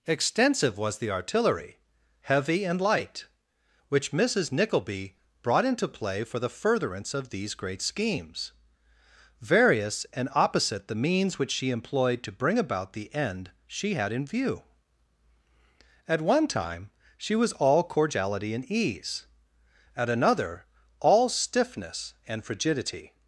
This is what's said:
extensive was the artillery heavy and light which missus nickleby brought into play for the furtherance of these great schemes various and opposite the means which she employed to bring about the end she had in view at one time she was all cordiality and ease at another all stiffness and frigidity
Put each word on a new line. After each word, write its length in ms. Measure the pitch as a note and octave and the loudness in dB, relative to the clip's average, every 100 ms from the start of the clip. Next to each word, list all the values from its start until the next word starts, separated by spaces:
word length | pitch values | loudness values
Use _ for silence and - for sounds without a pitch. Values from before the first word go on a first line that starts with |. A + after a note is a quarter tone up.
| - | -2
extensive 720 | D#3+ - - C4 C#4 C3+ G2 | 0 0 4 2 4 0 0
was 180 | G#2+ - | -4 -2
the 140 | A2 | -2
artillery 640 | F#2+ - A3+ A3 F2 - - _ _ _ _ | -2 0 2 2 0 -6 -18 _ _ _ _
heavy 440 | - C#3 C#3+ E3+ | 0 2 2 0
and 160 | F#3+ F3+ | 0 0
light 460 | F#3+ F#3+ - - - _ _ _ _ _ _ | 2 0 -2 -14 -18 _ _ _ _ _ _
which 220 | C#3 - | -2 0
missus 400 | D3 A#3+ G3+ E3 | 0 2 0 -2
nickleby 680 | C3 G#3+ D#3+ G2 G2 F#2+ _ _ _ | 0 2 0 -2 -8 -8 _ _ _
brought 200 | B2 C3 | 0 2
into 240 | B3+ A#3+ E3 | 2 0 -4
play 360 | - G#2 G2 | -4 -4 -4
for 160 | A#2 B2 | -4 -4
the 100 | A#2+ | -4
furtherance 640 | - G#3 A3+ C3 F#2 G2 | -2 0 0 -2 -6 -6
of 160 | C#3 C3 | -8 -6
these 240 | G2 G2+ | -8 -8
great 300 | - F#2+ F#2+ | -6 -8 -4
schemes 680 | - - A3+ D#3 D#2+ - - _ _ _ _ _ _ - - _ | -6 -2 -2 -2 -6 -12 -12 _ _ _ _ _ _ -20 -20 _
various 640 | G#2+ F3+ A#3+ B2 G#2 - | 2 4 6 4 0 -6
and 220 | - C#3 B2+ | -8 -6 0
opposite 540 | D3+ - F3 - G2+ - | 2 2 2 -2 -4 -6
the 160 | G#2+ | -2
means 340 | C#3+ F#3 F#3+ - | 2 2 0 0
which 140 | C3+ | -2
she 180 | - C3 | -2 -2
employed 540 | A#2 - C#3 B2+ B2 | -4 -2 2 2 0
to 80 | - | -6
bring 260 | F#2+ C#3+ A#3 | -2 0 0
about 360 | D#3+ G2 F#2+ | 0 -4 -4
the 200 | A2 G#2 | -10 -8
end 380 | D3 B2+ F#2 F#2 _ _ | -4 -2 -4 -12 _ _
she 260 | - G3+ | -4 -2
had 180 | E3+ G2+ | 0 0
in 140 | A#2+ | -2
view 380 | C#3+ A#3 C4 G#2+ _ _ _ _ _ _ _ _ _ _ _ _ - _ - | -4 -2 -2 -4 _ _ _ _ _ _ _ _ _ _ _ _ -20 _ -2
at 140 | D#3+ | 0
one 260 | D#3+ C#4+ D#4 | 4 4 4
time 420 | A2 E2+ E2+ G#2 _ _ _ | 0 -2 -6 -12 _ _ _
she 180 | - | -2
was 160 | A3 A#3 | 2 2
all 320 | - C3+ D3+ | 4 6 6
cordiality 680 | E3+ D3+ D3+ G#2 G2 G2+ G#2 | 4 0 2 0 -2 -2 -4
and 100 | A2+ | -6
ease 600 | C3 G#3+ F#3 F#2+ - - - _ _ _ _ _ _ - | -2 -2 -2 -4 -10 -12 -14 _ _ _ _ _ _ -4
at 120 | A#2+ | 0
another 540 | A#2 F3 F#3 F#2 F2 _ _ _ _ | 4 4 2 -2 -8 _ _ _ _
all 260 | D3 G3+ B3 | 6 6 4
stiffness 880 | - - B3 A#3+ - E2 - - _ | -2 -2 0 -2 -4 -10 -10 -12 _
and 200 | - A2 | -8 -8
frigidity 680 | - G2+ D#3 C#3+ - F2 F2+ _ | -6 -2 0 0 -4 -8 -16 _